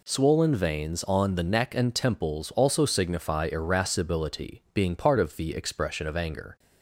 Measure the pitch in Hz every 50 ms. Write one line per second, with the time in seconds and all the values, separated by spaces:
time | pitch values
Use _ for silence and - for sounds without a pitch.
0 | _ - - - 135 143 151 160 165 160 143 98 90 82 76 76 76 78 85 85
1 | - - 95 95 98 98 92 87 85 85 104 110 127 - - 120 123 123 - -
2 | - 131 101 - 90 80 76 76 80 - - 110 131 139 - - 151 - - -
3 | 95 85 87 85 - - 78 78 80 80 - 80 80 82 92 92 92 - - -
4 | 87 80 85 80 80 78 - - - - - - _ _ _ 104 98 87 85 -
5 | - 147 139 117 87 76 - - 82 80 73 85 - - - - 76 76 - -
6 | 76 78 76 85 85 80 78 - 50 50 - _ _ _ _ _